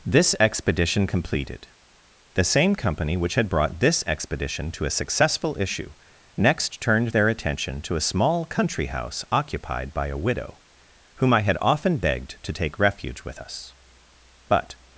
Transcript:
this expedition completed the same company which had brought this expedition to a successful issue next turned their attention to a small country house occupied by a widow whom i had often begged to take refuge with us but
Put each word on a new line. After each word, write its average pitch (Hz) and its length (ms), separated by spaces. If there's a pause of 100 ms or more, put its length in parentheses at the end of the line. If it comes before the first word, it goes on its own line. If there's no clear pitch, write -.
this - 340
expedition 98 640
completed 73 600 (680)
the 95 100
same 175 300
company 80 420
which 87 200
had 117 120
brought 80 340
this 160 260
expedition 73 640
to - 140
a 69 40
successful - 720
issue - 320 (440)
next - 460
turned 113 280
their 107 200
attention 73 540
to - 160
a 78 40
small 156 440
country 170 400
house 64 440
occupied 69 640
by 71 140
a 69 100
widow 78 420 (560)
whom 127 180
i 110 80
had 98 200
often 151 360
begged 67 460
to - 100
take 78 260
refuge - 440
with - 160
us - 340 (760)
but - 280 (220)